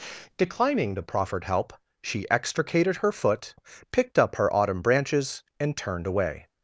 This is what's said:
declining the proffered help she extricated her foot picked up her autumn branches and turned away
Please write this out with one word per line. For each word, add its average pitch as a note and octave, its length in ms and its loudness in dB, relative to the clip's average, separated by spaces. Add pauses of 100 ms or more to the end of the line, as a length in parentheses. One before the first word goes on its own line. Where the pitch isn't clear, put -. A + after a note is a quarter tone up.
(360)
declining F#3 580 0
the F#2 80 -4
proffered F#2+ 400 -2
help F#2+ 300 0 (300)
she - 280 -6
extricated E3+ 680 0
her G#3 140 2
foot - 420 0 (380)
picked - 260 2
up A#2+ 200 4
her - 180 2
autumn G2 280 2
branches C3+ 640 0 (160)
and D3 160 -2
turned F2 320 -6
away F2+ 400 -2 (160)